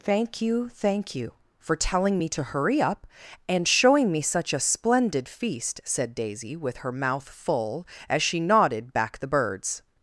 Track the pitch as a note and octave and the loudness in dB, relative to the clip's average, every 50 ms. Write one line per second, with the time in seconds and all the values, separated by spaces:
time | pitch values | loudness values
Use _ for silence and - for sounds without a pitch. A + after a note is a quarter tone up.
0 | _ - G3+ G#3 A#3 A3+ - - A3+ A3+ A3+ A#3+ A#3+ A#3+ - - - G3+ G3 G#3 | _ 2 2 2 2 -2 -4 -4 -2 0 0 0 -2 -4 -8 0 0 0 0 0
1 | G3 - - C3+ A#2 - - _ _ _ _ _ _ - D#3+ - - - F#3+ F3+ | -4 -4 -6 -6 -8 -8 -10 _ _ _ _ _ _ -2 -2 0 0 0 2 2
2 | F#3+ G3+ G3+ F#3 E3 D#3+ - - C#3 - - C#3+ C#3 F#3+ C4 D4+ F#3 C3+ G3+ - | 2 2 2 2 0 -2 -2 -4 -4 -2 -2 0 0 2 2 2 2 0 0 -4
3 | - - _ - - - - - _ - F3+ F3+ F3 - - - - B3 C#4 D4 | -10 -20 _ -20 -20 -20 -20 -16 _ -2 -2 0 2 2 2 6 6 8 8 8
4 | C4+ G3+ E3 D#3 D3 - - F3 E3+ - - C3+ - - - - - A3+ B3 B3+ | 4 2 2 0 -2 0 -2 -2 -2 0 -4 -2 0 -2 -2 0 2 2 4 4
5 | B3 G#3+ D#3+ C3+ B2 - - - - A3+ D3 A#2 - - - - _ - - - | 2 2 0 -2 -4 -4 -10 -6 -6 -4 -4 -4 -6 -8 -8 -8 _ -6 -4 -4
6 | B2+ A#2 A#2 - A2+ G#2+ G#2 G#2 - G#2+ D3 E3+ D#3 B2+ A#2 - - B2+ B2 C3+ | -4 -4 -4 -6 -6 -6 -6 -8 -10 -10 -10 -6 -6 -6 -6 -4 -8 -6 -4 -2
7 | C#3 C3 C3 C#3 - - - - - - D#3+ B2 A2+ G#2+ A#2 E3 F3+ - - - | -2 -2 -2 -4 -6 -12 -20 -8 -2 0 0 0 0 -2 -4 -8 -10 -14 -20 -20
8 | - - C3 D#3 - - - E3+ E3 F3 G#3+ A3 F#3+ D3 A#2+ A2 A#2 B2 _ A#2 | -4 -2 0 0 0 0 0 0 2 4 6 6 6 4 2 -4 -6 -2 _ -2
9 | A2 A2+ - - - C3+ D3 C#3+ B2 G2+ G2 F#2+ - - - - _ _ _ _ | -2 -2 -4 -10 -4 0 0 2 2 0 -2 -6 -6 -8 -8 -8 _ _ _ _